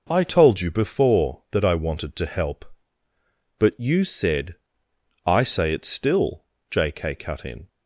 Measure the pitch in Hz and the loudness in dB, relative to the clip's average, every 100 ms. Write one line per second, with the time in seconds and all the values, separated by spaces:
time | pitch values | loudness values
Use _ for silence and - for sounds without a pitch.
0 | - 175 175 175 151 98 87 107 107 - | -2 -2 2 6 6 6 -2 -2 -4 0
1 | 135 104 69 - _ 104 98 85 80 78 | 2 4 0 -6 _ 0 2 0 -2 -6
2 | 76 - 85 - 76 73 - - _ _ | -8 -6 -6 -4 -4 -6 -16 -20 _ _
3 | _ _ _ _ _ _ 107 - 120 175 | _ _ _ _ _ _ 0 2 -2 0
4 | 190 - 87 73 90 - _ _ _ _ | 0 0 0 -2 -4 -14 _ _ _ _
5 | _ _ - 92 127 - 80 78 - - | _ _ 0 2 2 0 -2 -2 -4 -4
6 | 135 185 78 - _ _ _ - 78 - | -2 0 -2 -6 _ _ _ -2 -2 -4
7 | 80 69 - 71 69 58 82 _ | -8 -8 -10 -10 -10 -14 -18 _